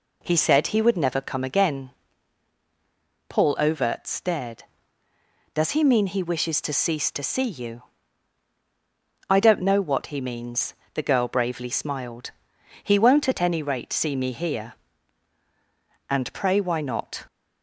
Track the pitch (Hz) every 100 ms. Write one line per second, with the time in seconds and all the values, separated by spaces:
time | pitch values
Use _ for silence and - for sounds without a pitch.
0 | _ _ - 170 - 143 - 220 220 190
1 | 139 135 - 127 131 190 190 135 131 _
2 | _ _ _ _ _ _ _ _ _ _
3 | _ _ _ - 156 - 151 160 117 -
4 | - - - 165 120 117 - _ _ _
5 | _ _ _ _ _ - 156 311 294 233
6 | 196 190 170 165 - 156 - 151 - 156
7 | - - 135 - 262 131 117 120 - _
8 | _ _ _ _ _ _ _ _ _ _
9 | _ _ - 196 220 208 185 202 165 135
10 | - 143 127 120 120 120 - - _ -
11 | 147 131 123 131 120 123 123 - 151 139
12 | 123 117 - _ _ _ _ - - 202
13 | 226 294 277 - 180 165 143 127 - -
14 | 156 139 127 120 170 120 113 - _ _
15 | _ _ _ _ _ _ _ _ _ _
16 | _ 139 127 - 190 196 180 160 143 117
17 | - - - _ _ _